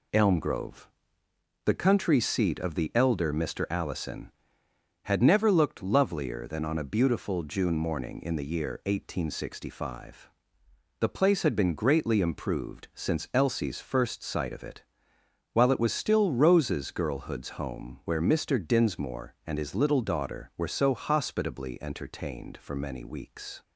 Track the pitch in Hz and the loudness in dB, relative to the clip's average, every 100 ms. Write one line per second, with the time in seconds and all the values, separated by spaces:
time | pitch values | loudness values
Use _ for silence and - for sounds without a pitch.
0 | _ 107 104 87 76 62 55 - - _ | _ 2 4 4 0 -4 -4 -12 -20 _
1 | _ _ _ _ _ _ - 101 185 202 | _ _ _ _ _ _ -2 2 4 4
2 | - 139 - - 98 71 90 90 78 117 | 4 2 2 2 0 0 -2 -2 0 2
3 | 131 98 80 76 80 - 87 87 80 67 | 2 2 0 0 -2 -2 -2 -2 -2 -6
4 | 65 55 - _ _ _ _ _ _ _ | -8 -10 -12 _ _ _ _ _ _ _
5 | - 95 127 202 214 180 147 - 92 127 | -2 4 6 6 4 4 2 -2 2 2
6 | 120 80 67 58 60 78 78 80 71 107 | 2 -2 -4 -4 -4 -4 -2 -2 -2 2
7 | 131 113 - 90 78 98 90 82 82 76 | 2 2 0 -4 -2 -2 0 0 0 -2
8 | 58 53 - 80 69 82 71 58 98 101 | -4 -8 -4 -4 -2 -2 -2 -4 -2 -2
9 | - - 80 - - - 76 - 71 60 | -4 -4 -4 -4 -8 -8 -12 -6 -8 -8
10 | 53 - - _ _ _ _ _ _ _ | -14 -18 -20 _ _ _ _ _ _ _
11 | 110 - 196 202 160 104 92 80 113 160 | -4 2 2 4 2 4 2 2 2 2
12 | 113 110 85 80 - 78 57 53 - - | 4 2 2 0 -2 -2 -4 -10 -18 -8
13 | - 82 - 127 139 - 69 - - 131 | -2 -2 0 0 0 0 -6 -6 -2 0
14 | 123 - - 82 65 57 57 - _ _ | 0 -4 -6 -4 -4 -6 -12 -14 _ _
15 | _ _ _ _ _ 113 123 135 113 - | _ _ _ _ _ 2 4 4 0 0
16 | - 214 202 120 156 175 135 80 67 - | 2 2 2 4 6 6 4 -2 -2 -2
17 | 80 69 - 65 - - 69 57 58 64 | -2 -2 -4 -6 -6 -6 -6 -6 -10 -10
18 | - 80 87 156 - 123 82 117 113 - | -4 0 2 2 2 -2 2 4 4 0
19 | 67 60 57 _ - 76 71 98 147 143 | -6 -6 -10 _ -6 -4 -2 -2 2 2
20 | 101 80 71 57 55 - 85 - 139 127 | 0 -2 -2 -8 -10 -6 -6 0 0 0
21 | - 151 - - 80 65 65 53 73 71 | 0 -2 0 -4 -4 -4 -8 -6 -8 -6
22 | 69 - 78 60 53 52 - 69 71 64 | -10 -8 -8 -8 -10 -14 -6 -4 -4 -6
23 | 57 71 58 - - - _ | -8 -10 -10 -14 -14 -14 _